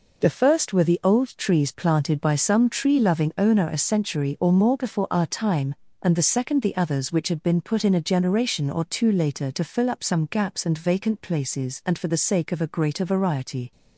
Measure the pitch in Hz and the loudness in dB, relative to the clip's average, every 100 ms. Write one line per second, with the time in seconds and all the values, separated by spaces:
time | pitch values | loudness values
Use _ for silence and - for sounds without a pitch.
0 | _ _ - - 262 320 - 190 165 170 | _ _ 0 4 2 4 2 2 2 2
1 | 185 220 262 - - 165 143 - 175 156 | 2 2 0 -4 0 2 0 -2 0 0
2 | 143 151 156 147 - 208 240 - 277 285 | 0 0 0 0 2 2 2 0 0 2
3 | 214 160 156 - 208 214 160 151 - 214 | 2 2 0 2 2 2 2 -2 -2 -2
4 | 208 151 143 139 180 185 214 262 247 - | -2 -2 -4 0 2 4 4 0 -4 -4
5 | 190 180 170 - 214 160 135 143 - - | -2 -2 -2 -2 -2 0 -2 -6 -14 -2
6 | 185 170 - 240 254 294 208 185 170 139 | 0 2 0 -2 0 0 0 -2 -2 -2
7 | 131 165 - 160 175 170 - 220 208 185 | 0 -2 -2 -2 0 0 0 0 2 0
8 | 156 180 180 208 247 - 143 165 165 - | 2 0 2 0 -2 -2 -2 -2 -4 0
9 | 233 196 151 - 139 135 165 - 247 - | 2 2 0 -2 -6 -4 -4 -2 -2 -2
10 | - 170 156 220 190 - 170 156 175 190 | -2 -2 0 -2 -2 -4 -4 -2 0 0
11 | 220 214 - 165 135 143 131 - - 170 | -2 -4 -2 -4 -2 -4 -6 -6 -4 -2
12 | 160 160 - 190 160 160 160 - 156 147 | -2 -2 0 -2 -2 -4 -4 -2 -2 -2
13 | 180 190 190 143 131 127 123 _ _ | -2 0 0 -2 -4 -8 -8 _ _